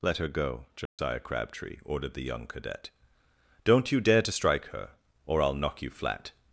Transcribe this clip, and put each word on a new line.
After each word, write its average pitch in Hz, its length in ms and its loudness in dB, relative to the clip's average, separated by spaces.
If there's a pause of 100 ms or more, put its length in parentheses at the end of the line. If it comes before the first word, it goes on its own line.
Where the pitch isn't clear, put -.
"Let 87 140 0
her 82 100 -2
go, 67 380 -4 (100)
Josiah 64 440 -6
Crabtree!" - 680 -8
ordered 69 300 -6
the 67 80 -8
young 60 240 -8
cadet. - 420 -12 (720)
"Don't 123 280 6
you 135 100 2
dare 110 220 8
to 107 80 -2
strike 76 380 2
her, 50 240 -12 (340)
or 76 160 2
I'll 69 140 2
knock 71 260 -4
you 64 100 -8
flat!" - 400 -6 (220)